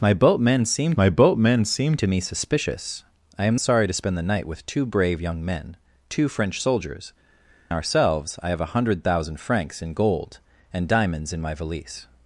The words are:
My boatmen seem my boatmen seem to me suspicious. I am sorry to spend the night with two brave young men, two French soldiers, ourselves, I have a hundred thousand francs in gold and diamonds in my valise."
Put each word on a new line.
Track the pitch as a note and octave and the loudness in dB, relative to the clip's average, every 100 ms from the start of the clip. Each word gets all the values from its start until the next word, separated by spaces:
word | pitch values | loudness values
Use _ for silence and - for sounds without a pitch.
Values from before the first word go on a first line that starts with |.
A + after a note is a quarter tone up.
My | G#2 | 4
boatmen | F#2+ C#3 G3+ A#2+ C3 | 6 4 6 2 2
seem | A2+ - D#3 E3 | 0 0 0 4
my | F#2+ | 4
boatmen | E2+ D3+ A#2+ A2 B2 | 6 6 6 4 4
seem | G#2+ - C#3+ D#3 | 0 0 0 0
to | G2 | 0
me | F#2 | 0
suspicious. | - - - D3+ - - - - _ _ _ - | -2 -8 -2 -2 -2 -6 -10 -14 _ _ _ -2
I | G2+ | 0
am | A#2+ | 0
sorry | - A#2 G2+ | 2 2 2
to | |
spend | F#2 G2+ F2 | 0 -2 -2
the | E2+ | 0
night | G#2 D#2+ | -2 -4
with | - - | -10 -6
two | D3 B2+ | -4 0
brave | G#2 F2+ E2 | 2 2 0
young | E2+ E2 | -4 -4
men, | E2+ E2+ F2 E2+ _ _ _ | -4 -6 -8 -18 _ _ _
two | - D3 | -2 0
French | - G2+ - | 0 -2 0
soldiers, | C3 B2 E2 C2 - _ _ _ _ _ _ | 0 0 -4 -12 -16 _ _ _ _ _ _
ourselves, | E2 - D#3 A2+ D#2 D2+ - | -4 0 2 2 0 -4 -8
I | F2 | -4
have | E2+ | -4
a | D#2+ | -2
hundred | A#2+ A#2+ F#2 | 0 0 0
thousand | F#2+ E2+ D#2+ D2+ | 0 0 -2 -8
francs | - A#2 D2+ - | -2 -2 -2 -10
in | E2 | -8
gold | D#2 G#2+ E2+ - - _ _ _ | 0 0 0 -6 -16 _ _ _
and | F#2 F2 | -6 0
diamonds | A2+ G2 D#2+ D2+ | 2 2 -2 -6
in | E2 | -6
my | D#2+ | -6
valise." | D#2 E2 E2 - - - _ | -6 -6 -8 -10 -18 -20 _